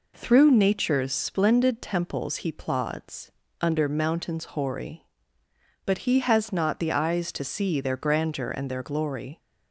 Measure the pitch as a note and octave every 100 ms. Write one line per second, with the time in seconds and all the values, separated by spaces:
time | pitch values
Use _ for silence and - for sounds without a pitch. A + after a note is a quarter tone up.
0 | _ - - B3 D4 A#3+ G3 G#3 - C#3+
1 | C3 - - - G3+ A#3+ B3+ A#3 - F3+
2 | F3 C3 - - E3 - - C3 A2+ -
3 | - - - _ _ _ E3+ D#3+ D3 D3
4 | D#3 E3 - D#3+ - - C3+ B2 B2 D#3+
5 | _ _ _ _ _ _ _ _ - F#3+
6 | - B3+ B3 A3 G#3+ F3+ D#3+ - D#3+ B2+
7 | D#3+ F3 E3+ - C#3 - G3 D3+ C3 C3
8 | D3 D3+ D#3+ D3+ A#2+ - C3+ B2+ B2+ D3
9 | D#3 C3 A#2+ D#3 _ _ _